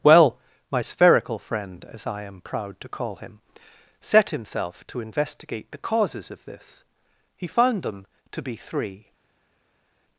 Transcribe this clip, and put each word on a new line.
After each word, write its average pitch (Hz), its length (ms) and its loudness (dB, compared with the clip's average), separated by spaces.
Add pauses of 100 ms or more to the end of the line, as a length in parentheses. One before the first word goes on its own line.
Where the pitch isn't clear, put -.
Well, 151 360 8 (320)
my 131 100 0
spherical 123 600 4
friend 98 500 -6
(as - 180 -12
I 104 160 -6
am 98 160 -12
proud 101 400 -8
to - 100 -16
call 110 280 -8
him) 104 240 -16 (580)
set - 300 4
himself 104 580 -8
to 123 140 -8
investigate 110 720 -6
the - 120 -16
causes 196 480 -2
of - 140 -16
this. - 400 -18 (500)
He 180 140 -10
found 233 340 2
them 101 240 -8 (240)
to 156 100 -6
be 120 140 -6
three. 107 520 -6 (1120)